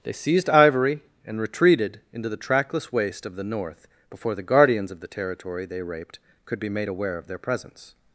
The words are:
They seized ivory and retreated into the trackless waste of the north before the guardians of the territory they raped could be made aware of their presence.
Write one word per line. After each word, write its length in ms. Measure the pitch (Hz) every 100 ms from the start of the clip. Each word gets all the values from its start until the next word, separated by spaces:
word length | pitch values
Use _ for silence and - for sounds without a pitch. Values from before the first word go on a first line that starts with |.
They 100 | -
seized 360 | 117 - 180 151
ivory 520 | 151 151 131 131 147 _ _
and 140 | - 110
retreated 600 | 107 - 175 160 101 95 _
into 160 | 117 110
the 80 | 107
trackless 540 | - 131 139 160 -
waste 340 | 120 101 -
of 100 | 107
the 80 | 92
north 440 | 101 110 87 80 _ _ _
before 260 | 98 117
the 80 | 98
guardians 480 | 90 131 143 110 95
of 100 | 87
the 60 | 90
territory 580 | - 95 90 92 87
they 180 | 92 92
raped 360 | 87 82 85 - _ _ -
could 140 | 107
be 100 | 104
made 200 | 104 104
aware 300 | 92 101 85
of 100 | -
their 100 | 92
presence. 580 | - 123 - - - _ _